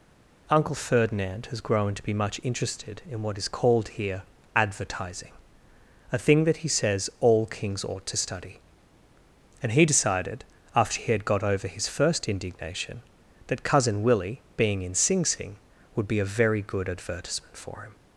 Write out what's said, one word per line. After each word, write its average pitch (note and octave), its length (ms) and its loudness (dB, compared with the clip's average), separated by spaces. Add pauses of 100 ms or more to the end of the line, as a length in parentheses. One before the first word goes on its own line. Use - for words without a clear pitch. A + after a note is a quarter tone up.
(500)
Uncle D3+ 260 4
Ferdinand G#2+ 720 0
has A2+ 120 -8
grown G#2 340 0
to - 80 -10
be G#2+ 120 -4
much G#2 280 -2
interested A#2+ 640 -6
in A2+ 160 -8
what G#2 160 -4
is G2 120 -6
called A#2 400 4
here F#2+ 340 -6 (320)
"advertising," G2 800 -2 (800)
a B2 60 -2
thing D3+ 260 6
that D#3+ 140 2
he D#3 100 -6
says G2+ 500 0
all A2 280 6
kings G2+ 360 -6
ought F#2+ 240 -8
to - 100 -6
study F#2 440 -8 (1000)
and A2+ 120 -2
he D#3 120 8
decided, G2 600 0 (280)
after - 280 2
he - 100 -4
had G#2+ 140 2
got G2+ 180 2
over G2+ 240 0
his - 220 -6
first D#3+ 400 0
indignation, F#2 720 -6 (460)
that - 160 -4
Cousin B2 400 2
Willie G#2+ 400 2 (140)
being G#2 260 2
in F2+ 120 -6
Sing F#3 300 2
Sing - 320 -4 (380)
would G#2+ 140 0
be A2 100 2
a G2 120 0
very A2 300 4
good G2 300 -4
advertisement - 680 -8
for - 280 -12
him. G#2+ 120 -18 (220)